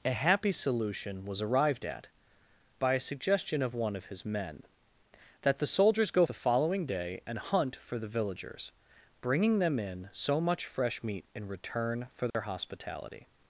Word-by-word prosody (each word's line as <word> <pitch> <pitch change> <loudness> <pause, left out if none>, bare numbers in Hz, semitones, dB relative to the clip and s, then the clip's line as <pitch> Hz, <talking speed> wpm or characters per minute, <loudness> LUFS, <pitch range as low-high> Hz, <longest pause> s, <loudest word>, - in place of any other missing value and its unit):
A 130 - +2
happy 190 - +4
solution 105 - -2
was 100 +1 -3
arrived 130 +4 +2
at - - -7 0.7
by 130 0 +4
a - - +2
suggestion 150 +3 +1
of 125 -2 -1
one 110 -4 -1
of 95 - -9
his 95 -2 -8
men 105 -3 -5 0.8
that 140 0 +3
the 150 - 0
soldiers 215 +4 +6
go 180 -1 +6
the - - -7
following 155 +9 +2
day 90 -4 -4
and 115 0 -5
hunt 150 - 0
for 120 - -6
the 110 - -6
villagers, 105 -4 -5 0.5
bringing 200 - +3
them 165 -8 +2
in 95 -3 -6
so 145 +2 +2
much 175 +1 +1
fresh 125 -3 -2
meat 100 -6 -5
in 105 -1 -8
return 115 +5 -4
for 125 - -3
their 115 -2 -2
hospitality. 95 -3 -8
125 Hz, 170 wpm, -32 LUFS, 105-150 Hz, 0.8 s, soldiers